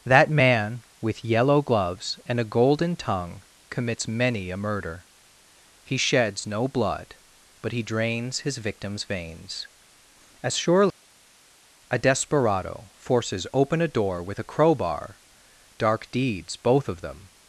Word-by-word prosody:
That 130 +4 +8
man 125 -5 +4 0.2
with 110 -1 -4
yellow 120 +6 +4
gloves 100 -9 -1
and 125 -1 -2
a - - +2
golden 140 +10 +3
tongue 90 - -5 0.3
commits 115 -2 -3
many 115 -4 -1
a 90 - -6
murder; 95 -4 -6 0.8
he - - -4
sheds 120 -7 +2
no 105 +5 -2
blood, 135 - -3 0.4
but 110 - -5
he 120 0 -3
drains 115 +3 -2
his 145 -3 -4
victim's 105 -2 -6
veins 85 -4 -8 0.7
as - - -1
surely; 190 +4 +5 1.0
a - - +1
desperado 120 - +1
forces 120 -7 -1
open 140 +5 +2
a 170 - +3
door 100 - -2
with 100 +4 -9
a - - -9
crowbar, 155 -1 +1 0.6
dark 110 0 0
deeds 120 -10 -2
both 135 +3 +3
of 90 -2 -7
them! - - -13
115 Hz, 135 wpm, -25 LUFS, 100-130 Hz, 1.0 s, That